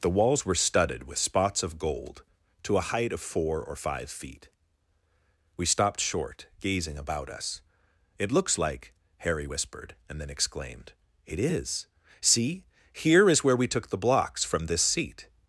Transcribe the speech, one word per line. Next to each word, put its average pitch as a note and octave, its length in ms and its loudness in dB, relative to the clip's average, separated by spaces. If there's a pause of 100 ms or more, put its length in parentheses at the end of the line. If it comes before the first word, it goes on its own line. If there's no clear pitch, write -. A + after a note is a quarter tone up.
The F2+ 80 2
walls A2+ 360 4
were F#2 100 2
studded C2+ 500 2
with - 140 -8
spots - 440 2
of D#2+ 160 -6
gold D#2 460 -4 (400)
to G#2 140 2
a F2+ 100 0
height A#2 240 -2
of D#2 80 -6
four D#2+ 420 -2
or - 140 -10
five C2+ 360 -6
feet. - 380 -14 (1080)
We F2 100 -2
stopped G#2 340 2
short, - 460 -4 (140)
gazing E2+ 380 -2
about D2 320 -6
us. - 320 -10 (540)
"It G2+ 140 -4
looks F3+ 280 2
like" D2+ 360 -4 (240)
Harry D#2 300 -2
whispered, - 500 -8 (140)
and D#2 100 -8
then D2 100 -8
exclaimed: C#2 600 -8 (340)
"It D#2+ 140 -8
is! A#2+ 480 -4 (320)
See, C#3+ 460 0 (260)
here F3+ 380 6
is D3+ 160 4
where C3 100 6
we B2 140 2
took - 200 -4
the F#2+ 160 -4
blocks A#2+ 380 2
from E2 240 -2
this G2+ 160 0
seat!" - 460 -4 (200)